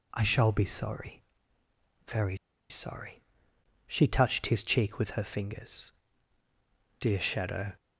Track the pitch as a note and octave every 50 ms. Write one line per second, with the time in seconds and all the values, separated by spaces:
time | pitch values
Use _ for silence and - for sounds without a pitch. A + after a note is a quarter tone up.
0 | _ _ - - A2 - - - A#2 A2 G#2 - G2+ - - - - G#2 G#2+ -
1 | - - - - _ _ _ _ _ _ _ _ _ _ _ _ _ _ _ _
2 | _ - - A2+ G#2 F#2+ F#2 G2 _ _ _ _ _ _ - - - - - -
3 | - - - - _ _ _ _ _ _ _ _ _ _ _ _ _ _ - -
4 | D3+ C3 - - C3 A#2+ - - - - A#2 G#2 - - - B2+ A2 G2+ - -
5 | G#2+ - - A#2 G2 - - G#2+ G2+ G2+ G#2 - - - - - - - _ _
6 | _ _ _ _ _ _ _ _ _ _ _ _ _ _ _ _ _ _ _ _
7 | - A#2 G2+ F#2 - - - G#2+ F#2 F2+ F2+ F#2 G2 G2 - _ _ _ _